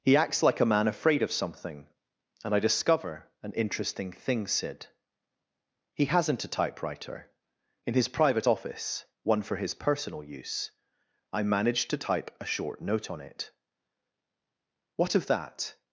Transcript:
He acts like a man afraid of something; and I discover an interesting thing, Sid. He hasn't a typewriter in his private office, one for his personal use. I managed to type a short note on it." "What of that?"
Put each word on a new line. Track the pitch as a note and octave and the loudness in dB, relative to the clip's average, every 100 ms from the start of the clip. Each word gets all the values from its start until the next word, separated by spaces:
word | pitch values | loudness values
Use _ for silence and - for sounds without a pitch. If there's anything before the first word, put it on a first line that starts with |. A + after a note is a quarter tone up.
He | - C#3 | 6 6
acts | D#3+ - | 4 4
like | D3 - | 4 6
a | |
man | A#2 G#2+ A2 | 4 4 2
afraid | G#2+ D#3+ D3 | 2 2 4
of | A2 | 2
something; | - F2+ - F2 D2 D2 _ _ _ _ _ | 0 -4 -6 -10 -10 -16 _ _ _ _ _
and | G#2+ | 0
I | G#2 | 2
discover | G#2+ - - D#3+ F2+ D#2+ - _ | 2 2 2 2 0 -10 -16 _
an | G#2+ | -8
interesting | - G#2+ - G2+ - F#2+ | -2 -2 -2 -4 -4 -8
thing, | F2 - A#2+ G2 | -6 -2 -2 -2
Sid. | - D#2+ C#2 - _ _ _ _ _ _ _ _ _ _ | -4 -4 -8 -16 _ _ _ _ _ _ _ _ _ _
He | - | -2
hasn't | C#3+ F3 D#3+ B2+ | 2 2 2 -2
a | - | -4
typewriter | - E2 - D#2 D2 - - - _ _ _ _ _ | -2 -2 -2 -8 -8 -10 -12 -14 _ _ _ _ _
in | - | -2
his | A#2+ A#2 | 0 0
private | - D3+ A2+ B2+ | 2 2 4 2
office, | A2 - - - - - _ | 0 -2 -8 -8 -8 -12 _
one | G#2 G#2+ | 2 2
for | G2+ F#2 | 2 -4
his | F#2+ | -4
personal | - - C#3+ - D#2+ | -2 -2 -2 -4 -10
use. | D2 C#2 - - - _ _ _ _ _ _ | -10 -12 -8 -8 -10 _ _ _ _ _ _
I | G2+ | -2
managed | G#2 G2+ A2+ - - | 2 2 2 0 -2
to | C#3 | -4
type | - F2+ - _ | 0 -2 -2 _
a | |
short | - - D#2 - | -8 -4 -4 -6
note | F2 G#2+ - | -2 -2 -2
on | E2 | -10
it." | C#2 - - _ _ _ _ _ _ _ _ _ _ _ _ _ _ | -10 -12 -14 _ _ _ _ _ _ _ _ _ _ _ _ _ _
"What | - F3+ | -2 2
of | F#3+ - | 2 2
that?" | G#2 C#2+ - - - _ | -2 -2 -10 -10 -10 _